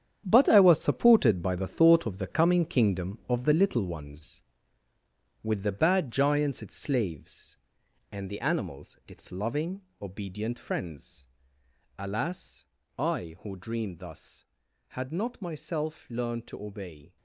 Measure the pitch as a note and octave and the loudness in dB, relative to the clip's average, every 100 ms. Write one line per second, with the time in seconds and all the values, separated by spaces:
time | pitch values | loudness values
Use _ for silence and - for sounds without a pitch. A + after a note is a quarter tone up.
0 | _ _ G3 A3 - G#3+ F#3 D#3 - - | _ _ 4 4 8 8 8 6 4 4
1 | A#3+ A3+ A#2+ F#2 F2+ F2+ F#2 - E3 E3 | 6 8 6 2 -2 -2 -4 4 6 6
2 | A#2 F#2+ F#2+ - E3+ F3 E3 C3 G#2+ F2+ | 2 -4 -4 2 2 2 2 4 4 2
3 | F2+ G#2 - B2 B2 D#3 G3 A#2+ F#2 D#2+ | -4 -8 -4 -2 2 2 2 0 -2 -4
4 | C#2+ D2 - - _ _ _ _ _ _ | -8 -8 -8 -8 _ _ _ _ _ _
5 | _ _ _ _ G#2+ G#2 G2+ F#2+ D#3+ F#3+ | _ _ _ _ -4 0 -2 0 2 2
6 | C#3 C3+ C#3+ D3 D3 - G#2 - - C3 | -2 0 2 2 0 -4 -6 -6 0 0
7 | G2 D#2 D#2 - - - _ _ _ _ | 0 -4 -12 -12 -12 -16 _ _ _ _
8 | _ G2+ F#2+ G2+ C#3 E3 F#2 C#2 - - | _ -8 -6 -4 -2 -2 -4 -10 -14 -18
9 | - F#2+ - F#2 G#2+ C#3 E3 G3 _ _ | -16 -10 -8 -4 -2 -2 -4 -8 _ _
10 | G2 F#2+ G2 F#2+ A2 A#2+ - F3+ F2+ D2 | -10 -6 -8 -4 -4 -6 -4 -4 -4 -10
11 | - - - _ _ _ _ _ _ - | -12 -14 -16 _ _ _ _ _ _ -10
12 | G2 G#2+ D3 F3+ - - _ _ _ - | -6 -4 -4 -4 -8 -10 _ _ _ -6
13 | D3+ D3 E2+ D#2+ G#2+ F#2+ A2 A#2 G#2+ F2 | -4 -4 -8 -10 -10 -8 -6 -4 -4 -6
14 | F2 D#2 - - _ _ _ _ _ - | -10 -10 -10 -10 _ _ _ _ _ -10
15 | C3 E3 A#3+ - F3+ D#3 - D#3+ D#3 - | -6 -4 -6 -6 -8 -8 -4 -2 -4 -6
16 | - A#2 A#2+ A#2+ A#2 - G#2 G2+ F#2 D2+ | -8 -4 -2 -4 -6 -10 -8 -8 -10 -12
17 | C#2+ _ | -18 _